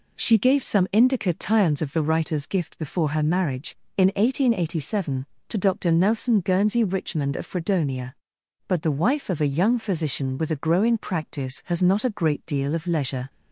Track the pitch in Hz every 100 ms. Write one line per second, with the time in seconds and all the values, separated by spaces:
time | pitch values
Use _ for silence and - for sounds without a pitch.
0 | _ - - 220 254 277 - 202 180 214
1 | 247 254 185 165 - 220 180 147 143 165
2 | 151 160 160 151 - 185 160 - 151 -
3 | 151 151 151 180 170 131 - - - -
4 | 190 - 233 - 262 226 165 165 - 208
5 | 160 131 131 - _ 202 196 - 170 165
6 | 190 226 - 220 185 185 208 240 202 185
7 | - 151 139 139 185 175 165 190 143 131
8 | 127 - _ _ _ _ - 131 160 139
9 | 185 294 - 151 147 139 208 240 - 165
10 | 156 - 135 131 156 151 160 175 226 233
11 | - 175 151 - 131 - - 170 180 202
12 | 254 - 165 147 - 143 139 160 175 165
13 | 135 127 131 _ _